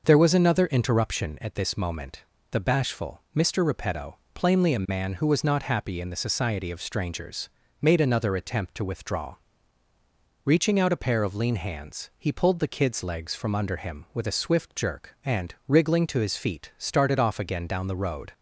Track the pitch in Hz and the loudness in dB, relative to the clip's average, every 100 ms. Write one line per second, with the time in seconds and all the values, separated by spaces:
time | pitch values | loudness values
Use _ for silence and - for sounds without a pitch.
0 | - 151 165 180 175 165 180 127 - 113 | 8 8 8 6 6 4 4 2 4 2
1 | 110 - 87 76 110 - 95 - 90 82 | 2 -2 -6 -6 -8 -4 -4 -2 -4 -4
2 | 71 - _ _ _ 113 92 135 127 - | -10 -16 _ _ _ -2 0 0 -2 -6
3 | 71 - _ 147 165 - 165 - 110 80 | -10 -10 _ -2 0 0 0 0 -4 -4
4 | 71 - _ - 175 190 175 120 95 95 | -8 -16 _ -2 2 4 4 2 0 -2
5 | 95 90 151 143 147 143 - 117 - 87 | -2 -2 0 2 2 0 0 -2 -2 -6
6 | 90 90 113 - 120 104 85 85 - 107 | -6 -6 -6 -2 -2 -2 -4 -6 -6 -4
7 | 90 - - - - _ _ _ 151 170 | -4 -6 -10 -12 -12 _ _ _ 2 4
8 | 139 117 107 92 - 117 95 - 95 90 | 4 2 2 0 -2 -4 -4 -6 -6 -4
9 | - 87 69 - _ _ _ _ _ _ | -4 -6 -6 -14 _ _ _ _ _ _
10 | _ _ _ _ - 165 - 202 185 135 | _ _ _ _ 0 2 4 2 2 0
11 | - 117 101 104 120 110 90 76 73 - | 0 0 0 0 -2 -2 -4 -8 -12 -14
12 | - _ 151 - 180 175 170 - 135 - | -16 _ -4 2 2 2 -4 0 0 0
13 | 90 82 80 - 110 104 98 90 92 76 | -6 -6 -8 -6 -2 -2 -2 -4 -6 -10
14 | - - 107 - - 165 - - 101 - | -10 -6 -4 -4 0 0 0 -4 -4 -4
15 | - _ 139 110 87 - - 147 156 170 | -16 _ -4 -2 -4 -10 4 4 4 0
16 | 170 127 107 - 110 80 - _ - 147 | 2 0 -2 -2 -4 -6 -12 _ -2 2
17 | 139 131 113 - 92 90 85 95 95 92 | 2 2 0 -2 -6 -6 -4 -4 -4 -4
18 | 98 73 62 - | -4 -6 -10 -16